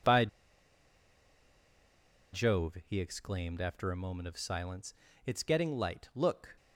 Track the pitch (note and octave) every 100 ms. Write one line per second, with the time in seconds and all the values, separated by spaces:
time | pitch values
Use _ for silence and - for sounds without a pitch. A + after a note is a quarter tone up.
0 | - B2 A2 _ _ _ _ _ _ _
1 | _ _ _ _ _ _ _ _ _ _
2 | _ _ _ F#2 A#2 F#2+ E2 E2+ - G2+
3 | F2 - - F#2+ E2+ F2 F2+ - F#2+ F2+
4 | F#2 F2+ F2 D#2+ - F2+ F2 F#2 - -
5 | - _ - A#2+ - D#3+ E3 C3+ F2+ F2
6 | - B2 E3 - - - _